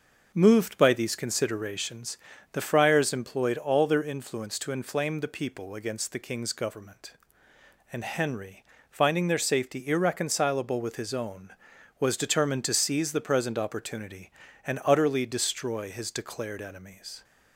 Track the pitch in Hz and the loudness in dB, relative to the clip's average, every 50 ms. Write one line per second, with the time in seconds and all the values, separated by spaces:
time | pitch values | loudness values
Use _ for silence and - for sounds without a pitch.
0 | _ _ _ _ _ _ _ 170 175 214 226 226 185 - - - 147 131 123 113 | _ _ _ _ _ _ _ 6 8 8 8 8 4 0 4 6 6 6 6 4
1 | 113 110 - - - 120 - - 135 117 113 104 107 104 101 98 - - 120 113 | 0 -2 -2 -6 -6 -4 -2 0 0 0 -2 -4 -6 -6 -6 -6 -8 -8 -8 -10
2 | 117 - - _ - - - - - _ - 143 - - - 151 151 151 151 147 | -12 -12 -12 _ -16 -20 -20 -20 -20 _ -8 -8 -2 4 6 6 8 8 6 6
3 | 139 - - 127 117 - - 135 127 120 120 117 151 147 135 143 156 151 156 151 | 4 2 -2 -4 -6 -4 -2 0 0 0 0 -2 0 2 4 4 6 6 4 2
4 | 151 147 139 139 131 - - 113 107 104 - - - 139 135 131 120 - - 143 | 2 -2 -6 -8 -8 -8 -8 -8 -6 -6 -8 -6 -6 -4 -6 -6 -6 -4 -2 -2
5 | 147 151 156 156 147 - - - 151 123 - - 95 95 101 110 104 113 110 110 | -2 -2 -2 -4 -6 -6 -6 -6 -6 -6 -6 -10 -12 -10 -12 -6 -6 -6 -6 -4
6 | - - - 123 - - 127 117 117 110 - - 120 107 - 110 101 98 95 _ | -8 -8 -8 -10 -8 -6 -8 -6 -6 -6 -4 -4 -4 -6 -6 -10 -18 -18 -20 _
7 | - - - _ _ _ _ _ _ _ _ _ - - _ _ _ _ - 123 | -20 -20 -20 _ _ _ _ _ _ _ _ _ -20 -20 _ _ _ _ -10 -8
8 | 110 - - - 160 151 127 104 98 95 95 - _ _ - - _ _ _ - | -8 -6 -4 -2 -2 -2 -2 -6 -8 -12 -16 -20 _ _ -20 -20 _ _ _ 2
9 | 147 147 160 175 180 175 170 151 - - 143 135 127 - - 131 127 139 151 170 | 2 2 4 2 2 2 0 0 2 0 0 0 0 -4 -8 -10 -2 -2 0 2
10 | 185 180 - - 175 151 - - 151 143 139 135 127 117 127 120 117 117 - - | 2 0 0 -2 -4 -2 0 0 2 2 2 -2 -2 -2 -4 -2 -2 -4 -6 -6
11 | 117 104 131 127 117 107 95 92 92 95 - _ - - - - - - _ _ | -8 -6 -4 -6 -6 -6 -10 -14 -18 -20 -20 _ -20 -20 -20 -20 -20 -20 _ _
12 | 139 131 120 - 147 - - 160 147 143 135 127 120 - 117 - - - 139 147 | 0 0 2 0 -2 0 2 2 2 2 0 -2 -2 0 0 0 0 2 0 -2
13 | 160 147 151 151 - - 143 127 117 123 113 113 107 107 - 107 - - - 110 | -2 -2 -2 -4 0 2 2 2 2 0 -2 -2 -4 -2 -6 -8 -8 -8 -10 -8
14 | 107 95 98 95 92 - _ - - - - - _ - 131 131 - 147 143 151 | -10 -10 -14 -16 -18 -20 _ -20 -20 -20 -20 -10 _ -6 -6 0 6 6 6 8
15 | 156 147 135 135 127 113 120 120 - - - - - 123 113 110 104 98 95 117 | 6 4 2 0 -2 -2 -2 -2 -2 -2 -4 -4 -6 -6 -4 -4 -6 -8 -8 -8
16 | 113 - _ - - - - - 113 107 104 101 101 98 95 92 92 98 95 98 | -10 -6 _ -8 -8 -8 -8 -8 -6 -6 -6 -8 -10 -12 -12 -14 -18 -18 -20 -18
17 | - - - - _ _ _ _ _ _ _ | -16 -16 -16 -16 _ _ _ _ _ _ _